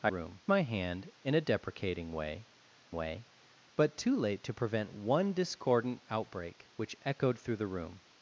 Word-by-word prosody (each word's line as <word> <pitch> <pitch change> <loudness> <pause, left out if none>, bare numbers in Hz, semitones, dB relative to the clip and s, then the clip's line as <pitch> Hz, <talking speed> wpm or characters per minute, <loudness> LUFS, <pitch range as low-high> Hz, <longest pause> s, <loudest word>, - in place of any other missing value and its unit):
I 105 - +7
room 90 -2 -1
my 195 -1 +7
hand 95 - -3
in 135 +3 +3
a 160 - +7
deprecating 90 - -1
way 80 +7 -5 0.5
way, 80 +6 -4 0.5
but 150 0 +5
too 260 +3 +3
late 100 - 0
to 125 - -4
prevent 110 -2 -1
one 130 - +3
discordant 125 -10 +2
outbreak 100 -6 -5
which 110 -1 -5
echoed 135 -4 +2
through 120 -2 -2
the 105 -1 -2
room. 90 -4 -7
110 Hz, 160 wpm, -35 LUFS, 90-130 Hz, 0.5 s, I